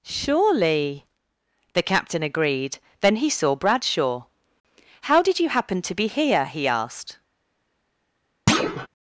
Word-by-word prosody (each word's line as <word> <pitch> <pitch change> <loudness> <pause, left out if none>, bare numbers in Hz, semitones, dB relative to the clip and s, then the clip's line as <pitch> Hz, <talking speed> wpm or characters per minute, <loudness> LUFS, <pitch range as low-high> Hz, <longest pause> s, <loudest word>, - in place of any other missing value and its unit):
"Surely," 165 - +1 0.7
the 175 - +2
captain 175 -3 -1
agreed, 140 -3 -2 0.2
then 200 +1 +5
he 305 +6 0
saw 140 - +1
Bradshaw. 135 - 0 0.8
"How 310 +4 +5
did 370 0 +1
you 335 -2 +1
happen 220 -8 -1
to 185 - -5
be 215 +2 0
here?" 280 - +1
he 145 0 -4
asked. 115 -1 -4
185 Hz, 115 wpm, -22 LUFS, -, 0.8 s, then